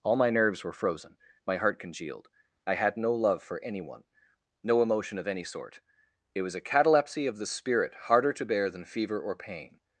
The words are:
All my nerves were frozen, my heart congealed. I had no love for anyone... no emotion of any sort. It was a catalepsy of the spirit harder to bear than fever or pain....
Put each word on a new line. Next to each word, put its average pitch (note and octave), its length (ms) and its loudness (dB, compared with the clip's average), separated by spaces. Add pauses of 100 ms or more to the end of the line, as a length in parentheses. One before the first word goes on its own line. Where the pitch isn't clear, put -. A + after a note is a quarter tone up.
All A2 120 2
my B2+ 140 4
nerves A2 340 2
were F2 100 -6
frozen, - 440 -4 (280)
my F#2+ 120 0
heart F2+ 200 0
congealed. D#2+ 520 -12 (360)
I F#2+ 100 0
had G#2 220 0
no A2+ 160 0
love G#2+ 300 2
for - 200 -8
anyone... F2 400 -10 (600)
no A#2 180 4
emotion G#2+ 360 0
of F2+ 100 -4
any F#2 160 -4
sort. - 380 -12 (520)
It F#2+ 80 -2
was F#2 140 -4
a F2+ 60 -6
catalepsy D3 640 2
of A2 100 -6
the G#2 80 -6
spirit - 480 0 (100)
harder B2 300 4
to - 120 -6
bear G2+ 240 0
than F2+ 160 -10
fever G#2+ 340 -4
or F#2 160 -6
pain.... - 460 -14 (180)